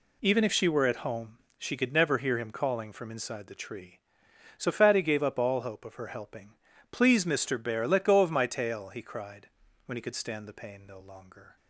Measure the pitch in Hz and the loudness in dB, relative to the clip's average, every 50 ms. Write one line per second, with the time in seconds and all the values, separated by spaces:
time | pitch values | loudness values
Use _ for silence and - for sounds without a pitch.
0 | _ _ _ _ - 196 202 226 214 202 - - 190 170 156 147 135 123 117 - | _ _ _ _ 2 2 4 4 2 2 0 2 0 2 2 4 2 2 0 0
1 | - 143 117 117 117 107 113 _ _ _ _ _ - - 147 123 135 123 139 160 | -4 -6 -6 -6 -10 -12 -18 _ _ _ _ _ -8 -8 -4 -4 -4 0 4 2
2 | 165 147 143 117 135 135 123 117 113 107 - - 147 135 127 113 110 107 107 - | 4 4 2 0 0 0 0 0 -2 -6 -4 -2 -2 -2 -2 -4 -6 -10 -12 -12
3 | 123 110 113 113 - - 117 104 101 98 101 - - - 113 98 90 90 90 _ | -12 -10 -10 -10 -10 -10 -10 -12 -12 -16 -14 -14 -12 -12 -12 -12 -12 -16 -20 _
4 | _ _ _ _ _ _ _ _ - - - _ - 175 - - 214 208 208 196 | _ _ _ _ _ _ _ _ -20 -20 -14 _ -4 -4 6 8 8 8 8 6
5 | 165 156 151 143 147 135 - - 120 127 131 127 117 123 107 - - 113 - - | 4 2 2 2 2 0 0 0 0 0 0 -2 -4 -6 -10 -10 -14 -16 -12 -10
6 | 120 104 - 120 104 _ - 110 98 104 _ _ _ _ _ - _ _ - - | -12 -10 -8 -10 -12 _ -14 -18 -18 -20 _ _ _ _ _ -20 _ _ 0 2
7 | 240 254 247 220 170 170 147 131 - - 139 117 113 120 113 113 113 135 185 190 | 4 6 6 4 2 0 -2 -2 0 -2 -4 -4 -2 -2 -2 -2 2 2 2 2
8 | 190 - 196 202 190 165 165 139 123 120 - - 120 117 117 107 98 95 98 123 | 4 6 6 6 6 4 2 0 0 0 -2 -4 -4 -4 -4 -6 -8 -12 -12 -14
9 | - - - 117 101 101 101 104 - _ _ _ _ _ _ _ _ - 127 120 | -14 -10 -10 -10 -10 -10 -14 -18 -20 _ _ _ _ _ _ _ _ -10 -10 -8
10 | - - - - - - 110 107 104 104 104 - - 107 101 101 101 98 98 95 | -8 -8 -8 -8 -8 -8 -8 -8 -10 -12 -14 -14 -14 -14 -14 -18 -20 -20 -20 -18
11 | 92 98 95 95 95 92 92 101 98 - _ _ _ | -18 -18 -20 -20 -20 -20 -20 -20 -20 -20 _ _ _